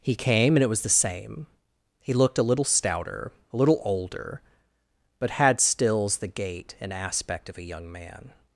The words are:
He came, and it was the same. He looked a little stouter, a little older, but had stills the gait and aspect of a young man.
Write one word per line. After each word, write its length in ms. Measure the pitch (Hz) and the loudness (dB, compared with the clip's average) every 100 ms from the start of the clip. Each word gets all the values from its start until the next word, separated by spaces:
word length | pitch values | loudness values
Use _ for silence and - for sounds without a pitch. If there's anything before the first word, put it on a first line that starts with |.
He 140 | - | -2
came, 400 | 113 131 113 127 | -2 2 4 6
and 80 | 156 | 4
it 60 | 127 | 4
was 120 | 110 | 0
the 80 | 104 | 2
same. 580 | - 98 90 107 113 151 _ _ _ _ _ | 2 2 -4 -12 -14 -16 _ _ _ _ _
He 140 | - | -2
looked 240 | 123 131 - | 2 4 4
a 60 | |
little 220 | 117 123 | 2 2
stouter, 680 | 139 - 98 85 - - - _ _ | 2 2 0 -4 -6 -10 -12 _ _
a 40 | 113 | 2
little 240 | 139 160 | 4 4
older, 580 | 101 95 92 - - - _ _ _ _ _ _ _ _ | 2 -4 -4 -8 -10 -12 _ _ _ _ _ _ _ _
but 120 | 120 | -6
had 300 | - 139 117 | 4 4 6
stills 560 | - - 117 107 101 - | 2 2 2 2 0 -2
the 100 | 101 | -4
gait 480 | - 95 87 - - | -6 -8 -8 -14 -12
and 100 | 98 | -10
aspect 560 | 95 95 - - 87 - | -6 -4 -6 -6 -8 -10
of 100 | 90 | -14
a 60 | |
young 280 | 87 82 85 | -12 -12 -12
man. 400 | 87 87 - 131 _ _ | -14 -16 -18 -20 _ _